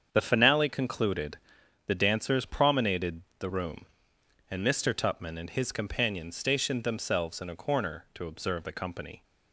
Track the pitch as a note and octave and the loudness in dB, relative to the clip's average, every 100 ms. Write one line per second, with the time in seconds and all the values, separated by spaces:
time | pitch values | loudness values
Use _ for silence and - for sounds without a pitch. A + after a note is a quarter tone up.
0 | _ C3 - A2+ B2 D3+ D3 - B2+ - | _ 2 4 6 8 6 2 0 -4 0
1 | G#2+ D#2+ D2 - _ - _ _ - F#2 | 0 0 -4 -8 _ -20 _ _ -2 2
2 | G2+ G#2+ - C3 - - C#3+ C#3+ A2 F#2 | 4 4 2 0 -2 4 4 4 2 0
3 | F2 E2 - _ F#2+ F#2 F2 - - _ | -2 -4 -16 _ -4 -2 -4 -8 -16 _
4 | _ _ _ _ _ F#2+ G#2 - C3+ A2+ | _ _ _ _ _ -2 -2 0 0 0
5 | G2+ - E2 E2 E2+ - B2+ - G#2 - | -2 -2 -8 -8 -6 -4 -4 -4 -4 0
6 | A#2 F#2+ E2 - - C3+ - B2+ A#2 A2 | 0 -2 -8 -6 -2 -2 0 -2 -2 -4
7 | - F#2+ E2+ - F2+ E2 - C#3+ F#2+ D#2 | 0 0 0 -6 -10 -6 -2 0 0 -6
8 | - - F2 D#2+ G2 F2 D#2+ - F2+ F2 | -14 -10 -10 -6 -4 -4 -6 -8 -8 -8
9 | D#2 - _ _ _ | -12 -14 _ _ _